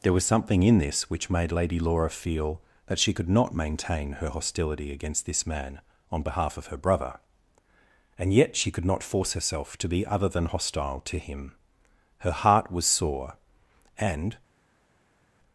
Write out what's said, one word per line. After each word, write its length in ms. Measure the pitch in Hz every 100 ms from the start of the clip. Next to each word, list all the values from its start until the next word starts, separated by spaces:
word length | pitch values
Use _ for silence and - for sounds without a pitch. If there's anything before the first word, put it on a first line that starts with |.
There 120 | -
was 120 | 92
something 380 | - 110 - 98
in 160 | 98 110
this 300 | 71 - -
which 200 | 82 -
made 220 | 87 82
Lady 280 | 85 85 85
Laura 300 | 82 82 80
feel 520 | - 90 80 76 80 _ _ -
that 120 | 95
she 140 | -
could 160 | 92 85
not 240 | 104 123
maintain 600 | 82 78 76 - 82 71
her 160 | 69 78
hostility 640 | 78 - - 78 76 73
against 340 | 69 78 76
this 200 | - 82
man 340 | - 76 67 71 _ _ _
on 120 | 82
behalf 340 | 73 90 76 -
of 100 | -
her 100 | 67
brother; 420 | 87 95 64 - _ _ _ _ _ _ _ _ _ -
and 160 | 92
yet 220 | 104 156
she 160 | - 101
could 120 | 90
not 200 | 87 95
force 300 | - 98 92
herself 440 | 95 - 78 71 -
to 100 | 85
be 160 | 87 -
other 200 | 104 95
than 200 | 87
hostile 560 | 85 85 - - 71 69
to 180 | - 85
him. 380 | - 69 67 _ _ _ _ _ _ _
Her 120 | 92
heart 400 | 80 107 104 -
was 160 | 87 -
sore, 520 | - 80 69 65 - _ _ _ _ _ -
and 400 | 104 76 82 - _ _ _ _ _ _ _ _ _ _ _